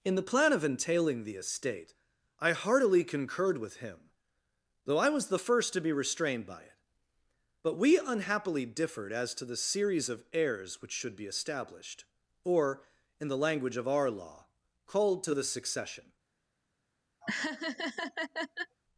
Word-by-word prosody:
In 190 -1 +1
the 190 - +1
plan 270 +10 +5
of 270 - +3
entailing 150 -3 +1
the 110 -1 -8
estate, 95 - -5 0.5
I 165 +2 +5
heartily 195 -1 +5
concurred 155 +4 -1
with 110 -4 -9
him, - - -12 0.9
though 145 +3 +2
I 275 - +6
was 285 -8 0
the 185 -1 +1
first 240 +4 +2
to 185 - 0
be 160 -1 +1
restrained 140 -4 0
by 95 - -14
it; - - -25 0.9
but 160 - 0
we 295 - +7
unhappily 205 - -1
differed 155 -3 -4
as 120 +1 -3
to - - -6
the 120 -2 -8
series 170 - +1
of 120 -1 -7
heirs 95 - -1
which - - -10
should 120 -6 -5
be 105 -1 -10
established, 100 - -6 0.4
or 145 -6 +2 0.3
in 150 - -5
the 135 - -1
language 140 -4 0
of 125 +1 -3
our 140 -1 +3
law, 100 -7 -11 0.4
called 195 -2 +2
to 150 -3 0
the 135 - -1
succession. 135 - -4
155 Hz, 150 wpm, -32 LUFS, 125-190 Hz, 0.9 s, we